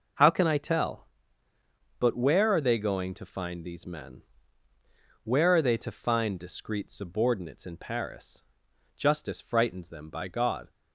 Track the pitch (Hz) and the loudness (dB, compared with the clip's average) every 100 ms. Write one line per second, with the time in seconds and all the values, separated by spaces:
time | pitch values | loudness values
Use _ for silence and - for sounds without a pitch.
0 | _ - 147 - 165 147 - 165 90 - | _ 6 6 6 2 2 0 0 0 -4
1 | _ _ _ _ _ _ _ _ _ _ | _ _ _ _ _ _ _ _ _ _
2 | 120 120 127 170 220 185 131 117 104 95 | 0 2 2 4 4 2 2 2 2 0
3 | 92 92 101 - 87 87 85 85 90 82 | -2 -6 -10 -6 -6 -6 -8 -10 -10 -10
4 | 69 64 _ _ _ _ _ _ _ _ | -10 -16 _ _ _ _ _ _ _ _
5 | _ _ 113 131 170 175 135 113 117 - | _ _ -2 2 4 4 4 0 -2 -4
6 | - 117 113 92 90 - - 107 - - | 0 2 2 -2 -8 -12 -4 -4 -4 -10
7 | 92 104 123 110 82 62 92 85 - 120 | -6 0 0 0 -4 -10 -12 -12 -8 -6
8 | 78 55 - - _ _ _ _ _ _ | -6 -10 -18 -20 _ _ _ _ _ _
9 | 143 151 - 92 - 113 117 92 87 78 | 0 0 -4 -8 -2 2 2 -2 -12 -12
10 | 78 82 92 117 120 71 62 _ _ | -10 -8 -8 -2 -2 -2 -10 _ _